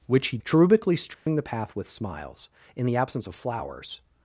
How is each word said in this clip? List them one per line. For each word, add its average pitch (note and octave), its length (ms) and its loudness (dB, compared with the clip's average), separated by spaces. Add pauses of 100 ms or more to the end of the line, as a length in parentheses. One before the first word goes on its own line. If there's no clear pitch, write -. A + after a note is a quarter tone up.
Which C3 220 2
he B2 140 -4
cherubically F3+ 540 6
strewing - 380 -4
the D3 60 0
path A2+ 340 -6
with G2 140 -6
smiles, D#2 600 -10 (260)
in B2 100 -2
the A#2+ 100 2
absence B2+ 320 -2
of F2+ 80 -12
flowers. C#2 680 -10 (220)